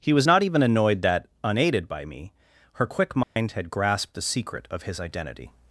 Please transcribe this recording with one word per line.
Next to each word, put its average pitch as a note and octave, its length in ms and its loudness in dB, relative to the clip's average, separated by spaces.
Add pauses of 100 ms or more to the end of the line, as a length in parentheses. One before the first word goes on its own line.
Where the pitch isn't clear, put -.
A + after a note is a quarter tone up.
He D3+ 120 2
was C#3+ 140 4
not F3+ 160 6
even E3+ 200 2
annoyed G#2+ 400 4
that, F2+ 260 0 (160)
unaided A2 420 0
by D2+ 200 -10
me, D2+ 260 -14 (420)
her B2 120 0
quick - 280 -4
mind A2+ 380 -2
had F2 180 -8
grasped G2+ 460 -2
the - 80 -10
secret - 480 -6
of - 140 -8
his F#2 160 -8
identity. E2 500 -10 (220)